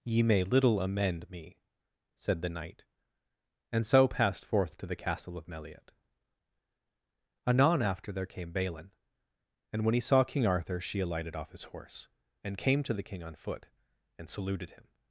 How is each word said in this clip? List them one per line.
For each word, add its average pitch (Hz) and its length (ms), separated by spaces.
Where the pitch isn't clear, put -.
Ye 113 200
may 107 200
little 113 380
amend 95 480
me, 87 300
said 87 240
the 90 80
knight, 82 360
and 113 140
so 135 220
passed 107 360
forth 98 340
to - 80
the 87 100
castle 87 420
of 82 100
Meliot. 78 460
Anon 135 360
after 101 300
there 92 140
came 85 260
Balin, 92 420
and 110 140
when 113 80
he 120 60
saw 131 240
King 127 220
Arthur 90 340
she - 200
alighted 82 360
off 80 160
his - 140
horse, - 420
and 101 140
came 139 260
to 131 100
the 98 100
King 87 200
on 80 120
foot, - 320
and 82 120
saluted 95 420
him. - 160